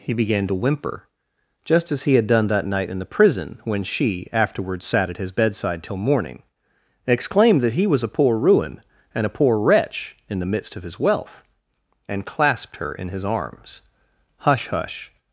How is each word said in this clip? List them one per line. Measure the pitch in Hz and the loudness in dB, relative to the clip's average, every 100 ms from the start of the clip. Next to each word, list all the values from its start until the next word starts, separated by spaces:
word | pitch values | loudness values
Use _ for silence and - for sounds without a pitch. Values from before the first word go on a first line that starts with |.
He | - | -4
began | 113 107 104 98 | -2 0 0 0
to | |
whimper, | 92 123 147 - - _ _ _ _ _ _ | 0 0 -2 -4 -10 _ _ _ _ _ _
just | - 165 165 | 0 0 2
as | 139 | -4
he | 151 | 4
had | 131 | 2
done | 107 117 107 | 4 2 4
that | 104 | 0
night | 90 98 90 | 0 -2 -2
in | 95 | -6
the | |
prison | 92 - 208 110 76 - | -6 4 4 4 -8 -8
when | - 101 | -4 -4
she | 98 - 135 90 - | -4 -2 0 -2 -2
afterwards | 113 107 - 92 92 | 0 0 -2 -6 -6
sat | - 113 92 | 0 0 0
at | 87 | -4
his | 95 | -4
bedside | 90 113 101 95 85 | 0 0 0 -4 -4
till | - 95 | -6 -4
morning; | 113 139 78 - _ _ _ _ _ _ | 0 0 -2 -12 _ _ _ _ _ _
exclaimed | - 123 - 190 233 170 | 0 0 2 4 6 4
that | 120 | 2
he | 123 | 0
was | 202 139 | 2 2
a | 113 | 0
poor | - 135 113 | 2 2 4
ruin | 147 170 78 60 _ _ _ | 4 2 2 -10 _ _ _
and | - 107 | -4 -4
a | - | 2
poor | 139 110 | 2 2
wretch | 113 202 - - - _ _ | 4 2 0 -10 -14 _ _
in | 98 | -6
the | |
midst | 90 104 - 98 | -4 -4 -6 -12
of | |
his | 87 87 | -14 -2
wealth; | 170 214 - - _ _ _ _ _ _ - | -2 -2 -6 -20 _ _ _ _ _ _ -8
and | 196 | -6
clasped | - - 147 120 - - | -6 0 0 0 -6 -8
her | 73 | -10
in | - 90 | -8 -8
his | 95 | -6
arms. | 98 110 62 - - - _ _ _ _ _ _ | -4 -4 -4 -10 -16 -16 _ _ _ _ _ _
'Hush, | 151 135 - | 2 2 0
hush | 90 - - - _ _ | -6 -6 -12 -18 _ _